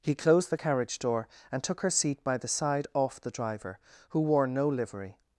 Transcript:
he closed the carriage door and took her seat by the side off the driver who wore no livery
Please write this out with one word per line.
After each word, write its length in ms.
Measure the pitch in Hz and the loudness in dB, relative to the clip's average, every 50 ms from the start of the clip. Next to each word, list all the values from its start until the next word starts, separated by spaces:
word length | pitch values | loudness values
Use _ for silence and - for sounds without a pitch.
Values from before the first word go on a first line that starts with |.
he 140 | - 156 143 | 0 -2 -2
closed 340 | - - 160 160 175 180 - | 2 6 6 6 6 6 2
the 80 | 160 | -4
carriage 420 | - - 160 139 127 120 - - - | -2 0 0 0 0 0 -2 -4 -2
door 300 | - 123 117 113 110 _ - - - - | -2 0 0 0 -2 _ -16 -20 -12 -8
and 100 | - 131 | -6 -6
took 200 | - - 180 - | -4 -4 -4 -2
her 80 | - 185 | -2 0
seat 340 | - - - 151 139 _ _ | 0 2 0 0 -2 _ _
by 140 | 135 127 123 | -2 -2 -2
the 100 | - - | -2 -4
side 400 | - - 160 147 143 143 143 - _ | -4 -2 0 0 0 -2 -2 -2 _
off 260 | 143 135 131 - - | 0 0 0 -2 -8
the 100 | - 123 | -10 -10
driver 480 | - - 117 110 110 104 - 92 98 - _ - - - - _ | -6 -4 -4 -4 -4 -6 -8 -12 -12 -12 _ -20 -20 -20 -20 _
who 100 | - 160 | -2 0
wore 260 | 156 151 151 143 135 | 2 4 4 4 4
no 220 | 127 127 135 143 147 | 2 2 0 0 0
livery 500 | 143 123 117 - - 101 98 92 - _ _ _ _ | 0 0 -2 -4 -6 -12 -12 -12 -14 _ _ _ _